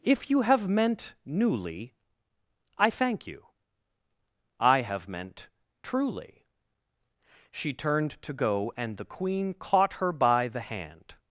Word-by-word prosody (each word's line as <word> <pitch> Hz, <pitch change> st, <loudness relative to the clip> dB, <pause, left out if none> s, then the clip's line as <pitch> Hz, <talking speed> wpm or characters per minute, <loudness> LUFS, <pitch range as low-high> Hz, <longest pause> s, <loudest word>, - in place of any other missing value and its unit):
"If 275 Hz, +2 st, +2 dB
you 280 Hz, -1 st, +5 dB
have 245 Hz, -4 st, +4 dB
meant 220 Hz, +4 st, +1 dB
newly, 120 Hz, -, -2 dB, 0.8 s
I 210 Hz, +2 st, +6 dB
thank 245 Hz, -1 st, -1 dB
you." -, -, -13 dB, 1.1 s
"I 130 Hz, +2 st, +7 dB
have 100 Hz, -6 st, -6 dB
meant 90 Hz, -1 st, -11 dB, 0.3 s
truly." 260 Hz, +1 st, -4 dB, 1.0 s
She 150 Hz, -3 st, -4 dB
turned 150 Hz, +1 st, -1 dB
to 145 Hz, -, -8 dB
go, 110 Hz, -5 st, -1 dB
and 115 Hz, -4 st, -5 dB
the -, -, -9 dB
Queen 190 Hz, +1 st, -3 dB
caught 195 Hz, +2 st, +3 dB
her 185 Hz, -1 st, -1 dB
by 120 Hz, -6 st, +4 dB
the 125 Hz, +1 st, -7 dB
hand. 85 Hz, -8 st, -11 dB
150 Hz, 125 wpm, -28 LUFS, -, 1.1 s, I